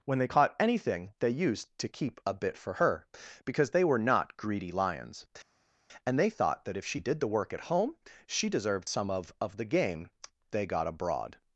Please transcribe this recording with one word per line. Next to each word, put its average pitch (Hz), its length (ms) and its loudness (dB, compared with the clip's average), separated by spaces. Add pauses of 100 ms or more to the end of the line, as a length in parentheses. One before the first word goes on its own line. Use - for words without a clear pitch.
When 135 120 0
they 127 100 2
caught 143 360 4
anything 113 580 0
they 120 120 2
used 131 480 -2
to 120 100 -6
keep - 360 -6
a 98 80 0
bit 98 240 -4
for - 180 -8
her, 127 320 2 (400)
because 135 240 2
they 180 120 4
were 143 160 4
not 113 380 2
greedy 101 340 -4
Lions, 85 560 -4 (800)
and 131 140 2
they 202 80 4
thought 87 380 0
that 95 100 -6
if 95 80 -6
she - 160 -6
did 151 200 -2
the 107 140 0
work 101 200 0
at - 180 -6
home 214 240 0 (300)
she - 240 -2
deserved 101 400 0
some 98 240 -2
of 95 280 -4
of 98 180 -4
the 117 80 -6
game 104 440 0 (400)
they 104 160 -2
got 85 220 -2
abroad. 80 500 -4 (180)